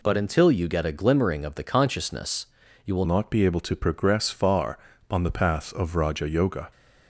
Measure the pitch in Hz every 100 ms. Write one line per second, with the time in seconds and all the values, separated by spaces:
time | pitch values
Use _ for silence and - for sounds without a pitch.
0 | 104 101 101 - 175 110 85 85 82 76
1 | 101 139 110 76 73 76 - 127 135 -
2 | - - - - - _ _ - - 92
3 | 90 90 - 113 95 85 - 90 85 78
4 | 98 104 - - 95 95 62 - - _
5 | _ 92 85 - 90 78 - - 82 85
6 | 78 76 78 80 95 82 78 _ _ _